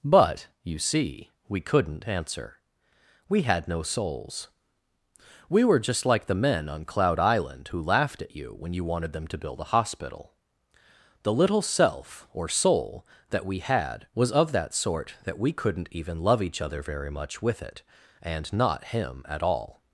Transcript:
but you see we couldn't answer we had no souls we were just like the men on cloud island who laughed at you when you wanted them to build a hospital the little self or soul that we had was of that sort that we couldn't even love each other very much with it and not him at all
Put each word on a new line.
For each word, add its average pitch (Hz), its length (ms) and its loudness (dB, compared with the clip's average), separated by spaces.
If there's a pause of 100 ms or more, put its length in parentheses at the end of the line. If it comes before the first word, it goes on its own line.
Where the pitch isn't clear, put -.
but 143 440 6 (160)
you 82 160 -4
see 120 500 -2 (180)
we 98 140 -2
couldn't 78 460 0
answer 82 480 -4 (760)
we 202 140 4
had 90 240 2
no 82 160 -2
souls 78 680 -6 (960)
we 208 160 4
were 214 140 6
just 123 300 0
like 117 180 4
the - 80 0
men 95 340 2
on 78 180 -6
cloud 87 340 2
island 85 520 2
who 87 100 -2
laughed 113 400 0
at - 120 -12
you 62 240 -12
when 87 140 -8
you 87 140 -2
wanted 82 260 -2
them 82 160 -8
to 76 100 -6
build 71 220 -8
a 80 160 -2
hospital - 560 -2 (920)
the 107 100 2
little 196 280 4
self - 680 -2
or 82 160 -6
soul - 580 0 (260)
that 98 140 -2
we 95 140 -4
had 76 560 -2
was 123 160 2
of 151 220 2
that 85 200 -2
sort 80 420 -4 (100)
that - 120 -6
we 127 140 0
couldn't 90 400 -2
even 82 300 -8
love 107 200 4
each 87 200 -4
other 73 200 -6
very 73 300 -8
much 71 300 -8
with 110 200 -2
it - 200 -14 (400)
and 80 320 -6
not 107 420 0
him 67 320 -4
at 76 160 -4
all 71 380 -2 (120)